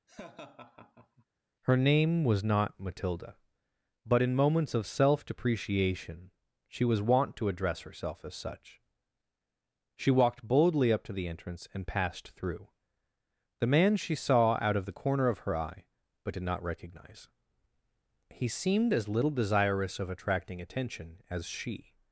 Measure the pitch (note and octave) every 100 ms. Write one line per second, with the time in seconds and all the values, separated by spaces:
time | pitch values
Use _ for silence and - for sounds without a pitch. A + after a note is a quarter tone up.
0 | _ - E3+ - C#3+ - A#2+ - - -
1 | _ _ _ _ _ _ - B2+ C3+ D3+
2 | D#3+ E3+ C3 G2+ G#2+ G#2 G#2 - G2 -
3 | F#2 E2+ - - _ _ _ _ _ _
4 | A2 A#2+ B2 B2+ C#3+ D#3+ D3+ A#2 G#2 -
5 | C#3 D3 - - B2+ A2+ - G2 F#2+ F2+
6 | - E2 F#2 _ _ _ _ - A#2+ A2
7 | G#2+ B2+ C3+ - G#2+ F2 F#2 D#2+ - -
8 | E2 D#2 D#2 - E2 D2+ - - _ _
9 | _ _ _ _ _ _ _ _ _ _
10 | - C3 A#2+ - A2 C3 F3 D#3 B2 G#2+
11 | - G2 F2 E2 - F2 - G2 F#2 G#2
12 | F2+ - - - F#2 D#2+ - _ _ _
13 | _ _ _ _ _ _ A#2+ C#3+ G3 G#3
14 | - D3+ - B2+ A2+ A2+ A2 G2+ F#2+ -
15 | C3+ C#3 B2+ G#2 - D#2+ D#2+ - _ _
16 | _ _ - F2 F2+ F2 E2+ E2+ F2 F2
17 | - - - _ _ _ _ _ _ _
18 | _ _ _ - A#2+ - F#3 G3+ A#3 D3
19 | G2+ G#2+ D3 C3+ G2+ G#2 G2+ G2 F#2+ -
20 | F2+ F#2 - F#2 - F2+ F2 C3 B2+ -
21 | E2 E2 _ F2+ E2+ - - G#2 - _
22 | _